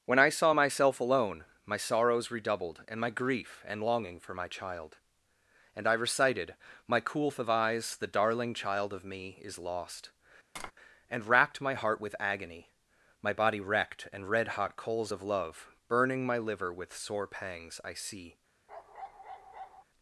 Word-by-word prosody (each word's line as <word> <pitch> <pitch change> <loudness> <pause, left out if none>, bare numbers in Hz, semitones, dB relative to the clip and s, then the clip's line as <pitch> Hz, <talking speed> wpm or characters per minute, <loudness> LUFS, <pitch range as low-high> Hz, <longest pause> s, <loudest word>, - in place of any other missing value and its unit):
When 125 - +3
I 135 +2 +11
saw 155 0 +5
myself 140 -2 +5
alone 120 -10 +2 0.2
my - - -1
sorrows 120 +1 +2
redoubled 105 -8 -3
and 110 +1 -7
my 120 - +1
grief 125 0 -3
and 105 +1 -6
longing 110 -7 -1
for 90 - -13
my 90 -1 -6
child, 85 -5 -9 0.8
and - - -9
I 110 - +6
recited, 120 +3 +2 0.3
'My - - +3
coolth 145 -2 -2
of 120 -2 -4
eyes, 115 0 +2
the - - -5
darling 120 +1 +1
child 100 0 -2
of 95 0 -10
me 95 -1 -11
Is 95 -3 -11
lost, 90 0 -8 1.0
and 120 -1 -5
racked 125 +6 +6
my 135 -1 0
heart 110 -3 0
with 105 - -7
agony; 85 -5 -4 0.5
My - - 0
body 110 0 +3
wrecked, 100 +2 -1
and 100 -1 -11
red 115 +1 +1
hot 100 -1 -2
coals 115 -2 -3
of 100 -2 -6
love 95 -5 -4 0.2
Burning 130 +2 +3
my 120 -1 +1
liver 105 -5 -4
with 90 0 -12
sore 100 -2 -5
pangs, 85 -6 -10
I - - -9
see. 85 -3 -10
110 Hz, 160 wpm, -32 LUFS, 95-120 Hz, 1.0 s, I